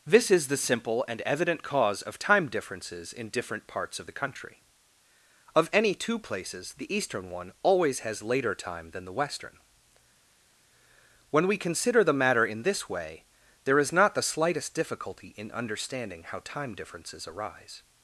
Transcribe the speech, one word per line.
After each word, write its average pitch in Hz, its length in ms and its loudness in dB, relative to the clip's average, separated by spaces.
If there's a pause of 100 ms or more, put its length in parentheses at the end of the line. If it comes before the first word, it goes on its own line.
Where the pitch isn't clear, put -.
This 214 280 6
is 170 160 6
the 139 100 0
simple 120 500 0
and 113 140 -6
evident 160 400 0
cause 107 400 2
of - 160 -10
time 196 320 4
differences 87 640 -8
in 113 160 -10
different 113 380 -4
parts - 320 -6
of 90 80 -12
the 104 100 -14
country. - 480 -8 (920)
Of 160 180 4
any 202 220 4
two 226 240 -4
places 92 560 -8
the - 200 -8
eastern 95 360 -6
one 90 220 -10 (100)
always 170 380 4
has 107 200 -6
later 120 320 0
time 82 380 -8
than 92 160 -10
the 92 120 -6
western. - 380 -6 (1700)
When 160 180 4
we 196 120 2
consider 214 440 2
the 160 120 4
matter 127 320 6
in 107 160 -6
this 196 260 -2
way 82 360 -8 (400)
there 139 140 4
is 143 140 2
not 190 220 6
the 127 80 0
slightest 160 500 -2
difficulty 104 640 -6
in 104 160 -10
understanding 107 680 -6
how 92 220 -10
time 139 280 -8
differences 85 540 -12
arise. 87 560 -12 (200)